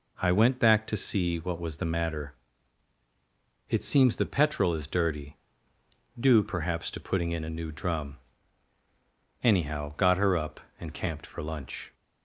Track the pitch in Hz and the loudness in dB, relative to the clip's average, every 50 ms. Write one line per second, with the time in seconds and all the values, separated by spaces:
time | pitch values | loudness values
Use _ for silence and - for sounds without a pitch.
0 | _ _ _ - - 90 90 98 113 127 127 - 123 113 110 107 - - 110 - | _ _ _ 0 2 2 4 6 4 4 4 2 4 4 4 4 2 -4 -4 -4
1 | - - - 98 90 87 85 85 82 92 87 82 87 82 78 - 90 82 82 85 | -4 -2 -2 0 0 0 0 -2 -2 -4 -4 -4 -4 -6 -4 -4 -2 -2 0 0
2 | 82 80 78 78 73 69 - _ _ _ _ _ _ _ _ _ _ _ _ _ | -2 -2 -2 -4 -8 -8 -12 _ _ _ _ _ _ _ _ _ _ _ _ _
3 | _ _ _ _ _ _ _ _ _ _ _ _ _ _ 120 101 - - - 143 | _ _ _ _ _ _ _ _ _ _ _ _ _ _ -2 -2 -2 2 4 4
4 | 131 127 - - 101 85 - - 147 151 - - 101 87 82 78 76 - - 90 | 4 4 4 0 -4 -2 2 0 0 0 2 0 0 2 2 -2 -4 -2 -2 0
5 | 85 82 73 76 69 71 - _ _ _ _ _ _ _ _ _ _ _ _ _ | 0 0 -2 -4 -10 -12 -16 _ _ _ _ _ _ _ _ _ _ _ _ _
6 | _ _ _ 123 117 135 123 110 95 - - 87 78 87 85 82 - - - - | _ _ _ 0 4 6 6 6 4 2 -4 -2 -2 -2 -2 -2 -4 -6 -8 -8
7 | - - - 90 87 85 85 82 80 80 80 82 82 80 76 - - 90 85 78 | -4 -2 -2 0 0 0 -2 -2 -4 -4 -4 -4 -6 -6 -8 -4 -2 -2 -2 -2
8 | 73 71 69 - _ _ _ _ _ _ _ _ _ _ _ _ _ _ _ _ | -4 -8 -12 -14 _ _ _ _ _ _ _ _ _ _ _ _ _ _ _ _
9 | _ _ _ _ _ _ _ _ - 123 104 90 76 73 76 73 76 73 73 - | _ _ _ _ _ _ _ _ 2 4 4 4 2 -2 -4 -4 -6 -6 -2 2
10 | 98 92 92 87 101 98 92 82 78 76 - - - _ _ _ 87 80 - - | 2 4 4 4 2 2 2 2 -2 -4 -8 -14 -20 _ _ _ -10 -8 -6 -6
11 | - 87 78 73 - - - - 76 78 78 76 69 - - - - - _ _ | -6 -6 -6 -6 -10 -12 -8 -8 -6 -6 -6 -6 -8 -10 -12 -12 -12 -14 _ _
12 | _ _ _ _ | _ _ _ _